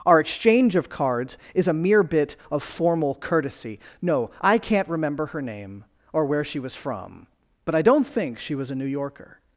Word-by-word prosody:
Our 170 Hz, -2 st, +9 dB
exchange 225 Hz, +8 st, +4 dB
of 170 Hz, -7 st, +1 dB
cards 125 Hz, -2 st, -2 dB, 0.2 s
is 185 Hz, 0 st, +2 dB
a 175 Hz, -, +4 dB
mere 195 Hz, +6 st, +5 dB
bit 155 Hz, -5 st, 0 dB, 0.2 s
of 145 Hz, -1 st, -2 dB
formal 165 Hz, -5 st, 0 dB
courtesy. 140 Hz, -, -3 dB, 0.2 s
No, 155 Hz, -10 st, 0 dB
I 200 Hz, +3 st, +6 dB
can't 205 Hz, -5 st, 0 dB
remember 155 Hz, -2 st, -2 dB
her 155 Hz, 0 st, -7 dB
name, 100 Hz, -4 st, -11 dB, 0.3 s
or 155 Hz, -1 st, +2 dB
where 150 Hz, +1 st, 0 dB
she 150 Hz, 0 st, -5 dB
was 130 Hz, -3 st, -8 dB
from. -, -, -10 dB, 0.4 s
But 165 Hz, -, -1 dB
I 160 Hz, -, +4 dB
don't 260 Hz, -, +5 dB
think 120 Hz, -, -4 dB
she 150 Hz, -, -5 dB
was 135 Hz, -1 st, -6 dB
a -, -, -5 dB
New 135 Hz, +1 st, -5 dB
Yorker." 140 Hz, +1 st, -7 dB
150 Hz, 195 wpm, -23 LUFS, 135-175 Hz, 0.4 s, Our